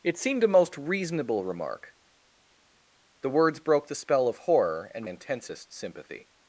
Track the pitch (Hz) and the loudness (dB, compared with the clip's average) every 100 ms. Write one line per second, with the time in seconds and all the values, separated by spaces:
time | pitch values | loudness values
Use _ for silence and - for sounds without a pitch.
0 | 175 170 262 269 226 190 170 - 143 196 | -2 -2 -2 2 6 6 4 -2 -4 -4
1 | 170 165 123 107 92 87 73 55 - _ | -2 -4 0 -2 -2 -4 -6 -8 -14 _
2 | _ _ _ _ _ _ _ _ _ _ | _ _ _ _ _ _ _ _ _ _
3 | _ _ 135 143 160 151 - 147 - 143 | _ _ 0 2 2 0 2 2 0 -12
4 | - 139 123 110 - 156 90 80 95 - | 0 2 2 -2 2 4 4 -2 -8 -10
5 | 107 90 - 123 - 82 - - 98 78 | -10 -12 -8 -8 -8 -16 -16 -14 -12 -14
6 | - 53 - _ | -16 -18 -18 _